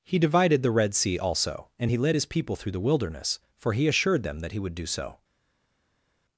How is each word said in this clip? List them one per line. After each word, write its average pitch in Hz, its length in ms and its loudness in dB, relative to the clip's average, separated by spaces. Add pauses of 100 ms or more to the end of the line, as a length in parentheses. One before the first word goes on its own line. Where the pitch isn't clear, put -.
He - 140 -2
divided 160 460 4
the 127 80 4
Red 107 240 2
Sea 90 240 0
also, 87 580 -4
and 120 140 0
he 123 80 2
led 151 180 0
his 147 100 0
people 160 300 -4
through 98 160 -6
the 92 160 -4
wilderness, 117 540 -2 (160)
for - 160 -2
he 135 160 0
assured 185 340 0
them 78 160 -8
that 82 140 -8
he 104 80 -6
would 90 160 -6
do 85 100 -8
so. - 320 -8 (1200)